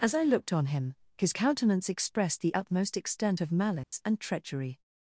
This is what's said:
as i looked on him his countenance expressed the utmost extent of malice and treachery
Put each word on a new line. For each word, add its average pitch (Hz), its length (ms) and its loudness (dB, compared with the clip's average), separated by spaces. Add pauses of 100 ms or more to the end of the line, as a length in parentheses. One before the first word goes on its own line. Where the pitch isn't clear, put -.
as 226 140 2
i 320 80 2
looked 269 280 2
on 156 140 2
him 135 300 -4 (240)
his 180 120 2
countenance 220 600 2
expressed - 520 -2
the 165 140 2
utmost 190 460 -2
extent 190 420 -2
of 165 140 -2
malice 175 520 -2
and 214 140 0
treachery 135 580 -6 (260)